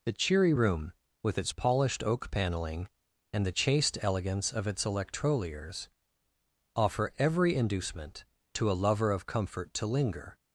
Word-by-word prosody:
The - - -2
cheery 185 -3 +5
room, 95 - +1 0.3
with - - -1
its - - -1
polished 125 0 +1
oak 115 +3 -1
panelling 85 -2 -3 0.5
and 100 -2 0
the 95 - -1
chaste 140 +10 +3
elegance 95 0 -1
of 110 -2 -3
its 105 -1 -1
electroliers, 100 - -3 0.9
offer - - +1
every 170 +5 +3
inducement 95 - -3 0.3
to 110 - +1
a - - +2
lover 105 +3 +2
of 95 -2 -2
comfort 95 -5 -4
to 110 - -1
linger. 120 -5 -2
105 Hz, 140 wpm, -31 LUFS, 95-125 Hz, 0.9 s, cheery